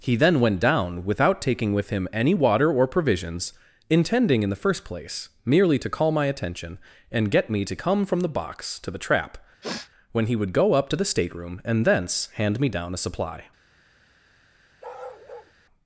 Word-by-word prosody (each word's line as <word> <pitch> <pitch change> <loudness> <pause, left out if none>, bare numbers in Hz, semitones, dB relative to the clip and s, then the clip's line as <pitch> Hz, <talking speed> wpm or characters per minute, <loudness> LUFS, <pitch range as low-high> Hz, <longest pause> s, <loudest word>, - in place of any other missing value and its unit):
He 125 - +1
then 160 +5 +5
went 110 -6 +3
down 90 0 +1
without 180 - +2
taking 120 -6 0
with 100 0 -2
him 95 -3 -2
any 115 - +2
water 165 -6 +4
or 130 +1 +3
provisions, 90 - -1 0.4
intending 170 - +3
in 100 - 0
the 100 - -6
first 195 -2 0
place - - -9 0.2
merely 155 +3 +5
to - - -6
call 155 +1 +1
my 150 -2 +1
attention, 90 -9 -6 0.3
and 110 -3 -1
get - - +3
me 105 -2 -1
to 100 - -6
come 195 +3 0
from 185 -2 -1
the 180 - 0
box 155 - -7
to - - -9
the - - -10
trap, - - 0 0.8
when 115 -1 0
he 120 +1 0
would 105 -4 -3
go - - +4
up 140 0 +2
to - - -1
the 195 - 0
stateroom 85 - -3
and 115 0 0
thence 90 -1 +2
hand 105 +1 -2
me 145 - +3
down 90 -5 -6
a - - -7
supply. 85 - -6
115 Hz, 180 wpm, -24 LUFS, 95-155 Hz, 0.8 s, then